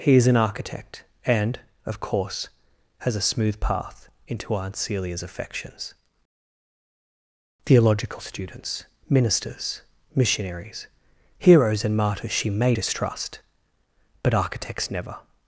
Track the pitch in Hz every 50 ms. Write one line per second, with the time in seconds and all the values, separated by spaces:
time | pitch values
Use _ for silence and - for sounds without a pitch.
0 | - 147 135 127 117 127 123 117 113 104 104 - - - - - - _ - -
1 | - _ _ _ _ - 120 107 104 113 120 - - _ _ _ _ - 107 -
2 | - - - 101 92 95 - - - - _ _ _ _ _ _ _ _ _ _
3 | - 131 107 104 - - - 120 110 107 104 - - - 98 92 - - - -
4 | - - _ _ _ - 127 104 - - 110 98 92 95 98 - - - 107 98
5 | 92 90 87 85 87 90 - - - - - - - - - - - - - _
6 | _ _ _ _ _ _ _ _ _ _ _ _ _ _ _ _ _ _ _ _
7 | _ _ _ _ _ _ _ _ _ _ _ _ _ - 135 120 113 110 107 107
8 | - - - - - - - - 95 90 - - - - - - - _ _ _
9 | _ - 139 131 123 107 - - - - - - - - - - - _ _ _
10 | _ _ - 135 123 - - - 101 90 87 85 - 107 - - - - _ _
11 | _ _ _ _ _ _ _ _ - 180 175 151 123 107 110 104 - 107 107 107
12 | 107 104 101 - - - - - - 110 98 104 120 127 120 - - - - -
13 | 104 95 - - - - - - _ _ _ _ _ _ _ _ _ _ _ _
14 | _ _ _ _ - 131 110 101 85 - - - - - - - - - 101 90
15 | - 92 92 - - _ _ _ _